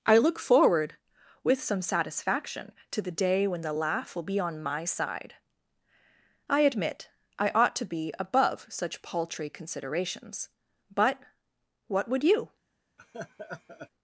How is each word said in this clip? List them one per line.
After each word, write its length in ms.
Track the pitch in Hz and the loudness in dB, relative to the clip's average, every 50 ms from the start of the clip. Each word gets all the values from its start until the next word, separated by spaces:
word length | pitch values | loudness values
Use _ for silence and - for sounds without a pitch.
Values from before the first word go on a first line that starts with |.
| _ | _
I 120 | - 220 | 8 6
look 220 | 226 240 330 330 - | 8 6 4 0 -2
forward, 560 | - - 247 277 330 226 175 156 156 151 - _ _ _ _ _ _ - - _ _ | 2 6 6 6 8 6 4 2 0 -4 -8 _ _ _ _ _ _ -20 -20 _ _
with 180 | 233 269 262 | 2 2 2
some 200 | - - 214 190 180 | 0 -2 -2 -2 -2
satisfaction, 880 | - 196 170 160 160 - - - 190 208 294 - - - - - - _ _ _ _ | -2 -2 -2 -2 -2 -6 -4 -2 -2 -2 -2 -4 -8 -10 -10 -12 -12 _ _ _ _
to 140 | - - 175 | -6 -4 -4
the 80 | 180 | -4
day 340 | 165 - 190 180 185 190 202 | -2 0 2 2 2 2 2
when 160 | 196 180 165 | 0 -2 -2
the 120 | 160 156 | -4 -4
laugh 440 | 151 156 160 156 170 175 - - - | -2 0 0 0 -2 -2 -4 -6 -8
will 60 | 175 | -8
be 180 | 160 175 196 202 | -4 -2 -2 -2
on 220 | 180 170 160 156 | -2 -2 -4 -6
my 240 | 156 147 143 156 170 | -6 -4 -4 -4 -6
side. 480 | 175 - - 156 - 92 82 - - - _ _ _ _ _ _ _ _ _ _ _ _ _ _ _ _ _ _ _ _ _ _ | -6 -4 -4 -4 -4 -4 -10 -10 -14 -20 _ _ _ _ _ _ _ _ _ _ _ _ _ _ _ _ _ _ _ _ _ _
I 140 | - 262 294 | -2 2 4
admit 480 | 302 285 269 220 170 147 - - - - _ _ _ _ _ | 4 4 4 2 -2 -2 -4 -8 -16 -20 _ _ _ _ _
I 120 | - 208 208 | -4 -4 0
ought 260 | - 220 240 - - | 4 4 2 2 2
to 100 | - 226 | -4 -6
be 280 | 175 175 160 160 160 - | -4 -4 -4 -4 -6 -6
above 480 | - 190 - - 269 233 143 - - - - | -6 -6 0 2 2 2 2 0 -4 -12 -14
such 320 | - - 180 165 - - | -8 -6 -6 -6 -8 -10
paltry 480 | - - - 175 165 165 - - 156 147 | -12 -6 -4 -4 -4 -4 -6 -8 -8 -10
considerations, 1000 | - - 156 165 - 143 135 135 143 170 185 - - - - - - - - - _ _ _ _ _ _ _ _ 202 | -10 -12 -14 -10 -10 -10 -8 -4 -4 -4 -4 -4 -8 -10 -12 -14 -12 -12 -12 -14 _ _ _ _ _ _ _ _ 0
but, 280 | 202 208 254 - - - - _ _ _ _ _ _ _ _ _ _ _ | 2 2 2 2 -2 -14 -20 _ _ _ _ _ _ _ _ _ _ _
what 200 | _ 208 185 - | _ -2 -2 0
would 160 | 226 247 269 277 | 0 -2 2 4
you? 260 | 320 427 254 165 - _ _ _ _ _ _ _ _ _ - - _ _ 226 - - _ - 202 - 175 - _ - - - - _ _ _ | 4 4 4 2 -6 _ _ _ _ _ _ _ _ _ -20 -20 _ _ -14 -14 -14 _ -18 -14 -14 -14 -16 _ -20 -18 -18 -20 _ _ _